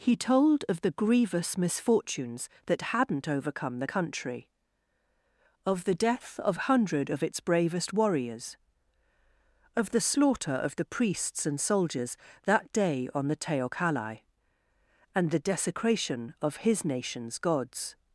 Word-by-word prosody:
He 245 -2 +4
told 280 +6 +5
of 190 -4 -1
the 195 - +1
grievous 210 -6 +2
misfortunes 170 - 0 0.2
that 180 +6 -1
hadn't 175 - 0
overcome 140 -3 -3
the 135 - -2
country, 140 -7 -4 1.2
of 190 -2 0
the 195 -2 +2
death 235 +6 -1
of 205 +3 -1
hundred 190 - +3
of 150 +1 -2
its - - -2
bravest 170 +1 +1
warriors, 140 - 0 1.2
of 230 -4 -1
the 230 -2 +3
slaughter 270 - +3
of 135 +2 -2
the 170 - -1
priests 195 -6 -1
and 145 -2 -1
soldiers 150 - 0 0.3
that 205 +3 +3
day 155 - +1
on 140 -1 -1
the 155 - -1
teocalli, 130 -6 -2 0.9
and 180 -4 +2
the 165 0 +1
desecration 175 - -1
of 150 -1 -1
his 225 -3 +2
nation's 125 -5 -4
gods. 155 -9 -2
170 Hz, 130 wpm, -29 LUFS, 140-210 Hz, 1.2 s, told